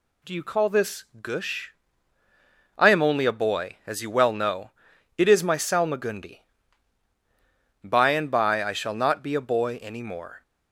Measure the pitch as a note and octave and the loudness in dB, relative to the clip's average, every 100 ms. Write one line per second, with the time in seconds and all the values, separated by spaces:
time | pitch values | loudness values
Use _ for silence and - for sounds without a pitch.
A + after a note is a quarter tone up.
0 | _ _ - F3+ - G#3+ G#3+ G#3 G3+ - | _ _ -10 -10 -4 0 2 2 0 -6
1 | - A2+ A2 C3+ - - - _ _ _ | -18 -16 -6 -6 -6 -10 -12 _ _ _
2 | _ _ _ _ _ _ _ - G3+ F#3+ | _ _ _ _ _ _ _ 4 6 6
3 | D3+ C#3+ B2+ A2 A2 F#2+ F#2 - - G#2+ | 4 2 0 0 0 0 -4 -12 -12 -10
4 | A2 A#2 B2 G#2+ G#2 F#2 G#2+ _ _ _ | -2 2 4 2 -2 -4 -12 _ _ _
5 | _ - F3+ G3+ F3 D#3+ - F3 E3 C3+ | _ 0 4 4 4 -2 0 0 0 -2
6 | A#2+ G#2 F2 - _ _ _ _ _ _ | -6 -8 -14 -20 _ _ _ _ _ _
7 | _ _ _ _ _ _ _ _ G2 A#2+ | _ _ _ _ _ _ _ _ 0 4
8 | C3 D3+ D3 B2+ G#2+ G#2+ G#2 G2 A2+ G#2+ | 4 2 0 0 2 0 -2 -6 -6 -2
9 | C3 D#3 C#3+ D3 B2 A#2 A#2+ A#2+ G#2 A#2 | -2 -2 -4 -6 -2 -2 -2 -6 -12 -12
10 | A#2 F2 F2 - _ _ _ | -10 -10 -12 -18 _ _ _